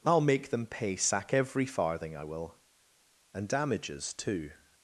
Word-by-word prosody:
I'll 165 +1 +7
make 140 -1 +4
them 115 -4 -1
pay 105 -3 -3
sack 100 +3 +2
every 135 0 +3
farthing, 80 -9 -2
I 75 - -9
will. 80 +2 -8 0.8
And 100 +2 -6
damages, 135 - -1
too. 75 -2 -4
105 Hz, 150 wpm, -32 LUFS, 80-135 Hz, 0.8 s, I'll